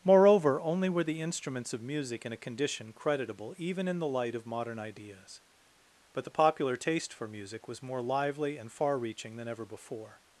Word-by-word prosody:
Moreover, 190 Hz, -5 st, +9 dB
only 175 Hz, +4 st, +1 dB
were 175 Hz, -1 st, +2 dB
the 160 Hz, 0 st, -3 dB
instruments 145 Hz, -7 st, -4 dB
of 125 Hz, -, -5 dB
music 130 Hz, -2 st, -5 dB
in 120 Hz, -, -6 dB
a -, -, -7 dB
condition 125 Hz, -2 st, -3 dB
creditable 115 Hz, -5 st, -3 dB
even 185 Hz, +2 st, -3 dB
in 180 Hz, -1 st, -1 dB
the 160 Hz, -, -1 dB
light 125 Hz, -4 st, -1 dB
of 120 Hz, -1 st, -7 dB
modern 115 Hz, 0 st, -5 dB
ideas, 105 Hz, -2 st, -13 dB, 0.7 s
but -, -, -5 dB
the -, -, -12 dB
popular 155 Hz, -5 st, +4 dB
taste 165 Hz, +4 st, -1 dB
for 115 Hz, -, -9 dB
music 105 Hz, +1 st, -12 dB
was 120 Hz, 0 st, -10 dB
more 130 Hz, -1 st, -5 dB
lively 145 Hz, +3 st, -1 dB
and 115 Hz, -4 st, -13 dB
far 145 Hz, +3 st, +1 dB
reaching 110 Hz, -2 st, -7 dB
than 115 Hz, 0 st, -10 dB
ever 115 Hz, -1 st, -7 dB
before. 110 Hz, 0 st, -13 dB
130 Hz, 190 wpm, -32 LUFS, 115-155 Hz, 0.7 s, Moreover